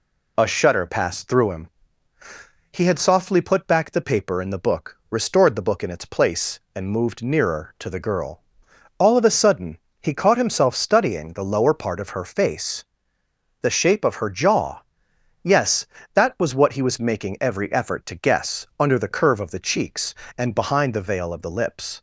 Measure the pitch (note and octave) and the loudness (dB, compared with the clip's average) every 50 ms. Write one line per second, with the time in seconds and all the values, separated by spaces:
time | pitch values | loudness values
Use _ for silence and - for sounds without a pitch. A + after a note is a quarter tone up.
0 | _ _ _ _ _ _ _ - A2+ G2+ - - - D3 B2 G2+ F2 E2+ - A2+ | _ _ _ _ _ _ _ 0 0 2 2 4 4 4 4 4 -2 -2 -2 -2
1 | F#2 F2 - - - - B2+ B2+ A#2+ G2+ F2 D#2+ E2 - _ _ _ _ _ _ | -2 -2 -4 -10 -6 0 2 2 2 2 -2 -8 -12 -16 _ _ _ _ _ _
2 | _ _ _ _ - - - - - _ _ _ _ _ - - F3 F3+ E3+ - | _ _ _ _ -20 -20 -20 -20 -20 _ _ _ _ _ -4 0 2 2 2 2
3 | - - F#3 F#3+ F3+ - G3 F3 F3 - G3 F#3 _ - E3+ D#3+ D#3 - - F3 | 4 4 4 4 2 2 2 2 4 4 0 0 _ 2 0 0 0 -2 -4 -4
4 | - - B2 G#2 - - F#2 F2+ F#2 F#2+ G2 F#2 - A#2+ F2+ D#2+ _ - - _ | -2 0 -2 -2 0 -2 -4 -4 -2 -4 -6 -2 0 -2 -2 -2 _ -16 -20 _
5 | _ _ A2 A2 - - - F#3 F#3+ D#3 A2 A2 F#2 A2 G2 - - F#2 F2 - | _ _ -4 -4 -4 0 4 4 4 6 4 0 -2 -2 -2 -2 -4 -8 -8 -10
6 | - _ - - C#3+ G#2 E2 - - - - - _ _ _ G2+ F#2+ G2 G#2 A#2 | -14 _ 0 2 2 2 2 -4 -6 -8 -10 -12 _ _ _ -8 -6 -4 -2 0
7 | A#2+ A#2 - - A2+ B2+ D3+ D#3+ A#2+ F2+ D#2+ D#2 D#2 - _ _ - G2+ E2 F#2 | -2 -2 -4 -6 -4 -2 0 0 2 0 -2 -4 -6 -12 _ _ -10 -8 -8 -6
8 | D#2+ A2 G2+ F2 D2 C2+ D#2+ _ _ _ _ _ _ _ _ _ _ _ _ _ | -4 -4 -4 -4 -4 -6 -10 _ _ _ _ _ _ _ _ _ _ _ _ _
9 | F3 G#3+ A#3+ B3 A3 A3 - - - G#3 F3 G2 F2+ E2 D#2+ - _ _ _ _ | 4 4 6 6 4 4 2 4 4 2 2 2 -4 -10 -10 -12 _ _ _ _
10 | - D#3+ C#3 - - G3 A#3 A#3+ B3 G#3+ - - C#3+ B2+ - - - - G#3 A3+ | -6 -6 -4 2 2 2 4 4 0 -2 2 2 2 2 2 -2 -2 2 2 2
11 | G#3 C3+ F#2+ D#2+ D#2 E2 E2+ G2 G2 G2 G#2 G#2+ A#2 D3 D#3 - - G2+ F2+ F2+ | 2 2 -4 -4 -8 -10 -8 -8 -6 -2 0 2 4 2 2 2 -2 -6 -4 -4
12 | G2+ - - G2 F2 - - - G3+ A#2+ D2+ - - - - - - _ _ _ | -8 -8 -8 -8 -8 -6 -2 -2 -2 -2 -2 -6 -8 -10 -10 -10 -14 _ _ _
13 | _ _ _ _ _ _ _ _ _ _ _ _ - A#2+ - - - E3 G3+ G#3 | _ _ _ _ _ _ _ _ _ _ _ _ -2 -2 0 2 2 2 2 2
14 | - A#2+ G2 - A2+ G#2 F#2 F#2 C#3 F#3+ A3 D3+ E2+ C#2 D2 - _ _ _ _ | 0 -2 -2 -2 -6 -6 -4 0 2 2 2 2 -2 -4 -10 -14 _ _ _ _
15 | _ _ _ _ _ _ _ _ _ E3+ G3 D#3 G#2+ - - - - _ _ - | _ _ _ _ _ _ _ _ _ 2 2 4 4 2 -2 -4 -4 _ _ -20
16 | - _ _ F#3+ A3 B3+ - _ F3+ D3 B2 C3 C#3+ C3 - C#3 C3 B2+ A2+ - | -20 _ _ 2 2 2 0 _ -4 -2 2 2 2 2 2 0 -2 -2 -2 -2
17 | A#2 A#2+ A2 G2+ - G2 G2 - - B2+ G2 G2 G2+ F#2+ - B2+ A2+ - F#2 - | -2 -2 -2 -2 -4 -8 -4 -2 -4 -4 -2 -4 -4 -2 -2 -2 -2 -2 -6 -8
18 | _ - F#2+ E2 - C#3 G#2+ D2 - - - - - _ _ - D3 C#3+ C3 A2+ | _ -14 -14 -2 0 2 2 2 0 -6 -10 -10 -12 _ _ -2 0 2 2 0
19 | G#2 G2 - - E3+ D3 B2 G2+ G2+ E2+ - F2+ - - - - A#2+ - _ - | 0 -4 -2 2 2 2 2 2 -4 -8 -8 -8 -6 -4 -4 -4 -4 -4 _ -8
20 | - - - - - - - - B2 B2 G#2 A#2 G#2+ - C3+ C#3+ D3 C3 A2 G#2+ | -8 -8 -10 -14 -20 -16 -6 -4 -4 -2 0 -2 -2 0 0 0 0 0 -2 -4
21 | F#2 F#2+ G2+ F2+ F2 E2+ E2+ E2 - E2+ E2+ A2+ A#2 - _ - - - - - | -2 -2 -2 -2 -2 -4 -6 -6 -8 -6 -4 -2 -4 -4 _ -10 -14 -14 -12 -14